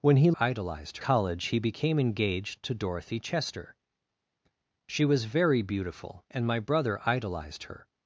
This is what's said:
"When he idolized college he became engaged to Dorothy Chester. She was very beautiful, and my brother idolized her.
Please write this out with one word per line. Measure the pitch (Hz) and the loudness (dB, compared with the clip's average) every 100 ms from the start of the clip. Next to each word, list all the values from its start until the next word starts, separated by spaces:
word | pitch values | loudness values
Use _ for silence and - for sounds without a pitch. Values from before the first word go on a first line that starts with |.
"When | 147 139 | 8 8
he | 165 165 | 6 4
idolized | 120 117 90 76 73 - | 0 0 -6 -6 -10 -8
college | - 127 95 87 - | 2 2 2 -2 -2
he | 117 | 0
became | 110 - 156 156 | -2 -2 0 2
engaged | 123 104 104 92 101 - | 0 0 -2 -2 -6 -12
to | - | -8
Dorothy | 113 101 87 - 117 | -4 -4 -4 -6 -8
Chester. | - 160 - - 85 - _ _ _ _ _ _ _ _ _ _ - | -4 -6 -6 -10 -14 -20 _ _ _ _ _ _ _ _ _ _ -10
She | - | 0
was | 147 139 | 2 2
very | 110 143 175 131 | 2 0 2 2
beautiful, | 101 101 90 - - - _ | 0 -2 -4 -8 -16 -16 _
and | 131 117 | -2 0
my | 117 | -2
brother | 104 156 127 101 | 0 0 0 0
idolized | - 123 110 85 76 - | 0 0 -2 -6 -8 -14
her. | - - _ _ | -14 -16 _ _